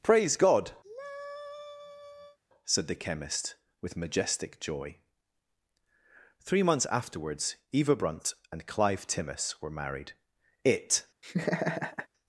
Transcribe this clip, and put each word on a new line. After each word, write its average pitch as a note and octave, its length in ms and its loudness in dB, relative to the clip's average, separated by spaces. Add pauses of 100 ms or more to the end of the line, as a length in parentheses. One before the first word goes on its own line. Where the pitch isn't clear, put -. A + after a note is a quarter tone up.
'Praise A3 320 6
God!' C3 380 6 (1900)
said - 240 -2
the F2+ 80 -6
chemist, - 600 -6 (260)
with - 160 -8
majestic - 640 -2
joy. C#2+ 380 -8 (1400)
Three F#3+ 220 2
months D#3 220 4
afterwards D#2 720 -2 (160)
Eva C#3+ 240 6
Brunt E2 400 -2 (160)
and E2 160 -10
Clive G2+ 400 2
Timmis - 560 -4
were D2+ 80 -6
married. C#2+ 420 -6 (520)
It - 400 2 (1200)